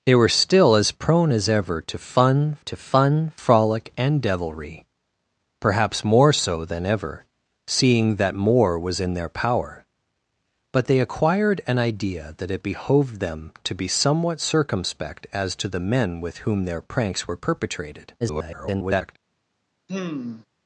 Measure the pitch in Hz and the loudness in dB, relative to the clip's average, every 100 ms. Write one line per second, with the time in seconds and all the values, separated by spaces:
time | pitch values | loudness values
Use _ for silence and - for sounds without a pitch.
0 | - 127 113 - - 190 156 107 104 - | 6 6 6 2 4 6 6 6 2 -2
1 | - 170 165 117 101 107 92 80 - - | 0 2 2 0 2 0 0 -6 -6 -12
2 | - - 127 135 151 147 - - - 135 | -2 2 4 4 0 -4 -12 -14 0 2
3 | 139 151 160 - - 113 110 110 - - | 4 2 -2 -4 4 4 4 -2 -6 -4
4 | 131 151 113 92 82 78 76 80 _ _ | 0 0 0 -2 -4 -8 -12 -14 _ _
5 | _ _ _ _ _ _ - 98 104 - | _ _ _ _ _ _ 0 2 0 -2
6 | 107 113 147 143 - 82 80 85 90 107 | 4 6 6 4 -2 -4 -4 -4 -2 -2
7 | 76 71 _ _ _ _ - - 131 117 | -4 -10 _ _ _ _ -6 2 4 4
8 | 110 104 98 95 104 123 101 85 87 90 | 2 2 -2 0 2 4 4 0 -4 -4
9 | 92 87 85 - 117 117 - - _ _ | -2 -4 -6 -4 -2 -2 -4 -14 _ _
10 | _ _ _ _ _ _ _ 131 123 131 | _ _ _ _ _ _ _ -2 2 0
11 | 123 - 160 196 214 190 - 123 120 107 | 0 0 0 2 0 -2 -2 -2 -2 -2
12 | 98 87 78 78 92 92 101 90 - 143 | -6 -6 -12 -10 -6 -4 -6 -8 2 2
13 | 135 104 92 80 80 - - 95 90 - | 2 -4 -6 -6 -12 -12 -10 -6 -4 -2
14 | 139 160 170 160 - 160 147 98 87 - | 0 0 -2 -6 -2 0 0 -2 -4 -8
15 | 76 - - 98 95 - 104 92 92 127 | -10 -12 -10 -6 -6 -4 -6 -4 -2 0
16 | 101 85 85 - - 101 90 82 - - | -2 -4 -10 -6 -4 -2 -2 -6 -6 -4
17 | 104 - - 87 - 165 - - 76 76 | -2 -4 -8 -6 -4 -4 -6 -8 -12 -16
18 | - _ 117 78 78 - - 98 92 95 | -20 _ -6 -6 -10 -10 -6 -4 -2 -2
19 | 90 _ _ _ _ _ _ _ _ 190 | -4 _ _ _ _ _ _ _ _ -8
20 | 180 143 120 113 _ _ | -6 -8 -10 -12 _ _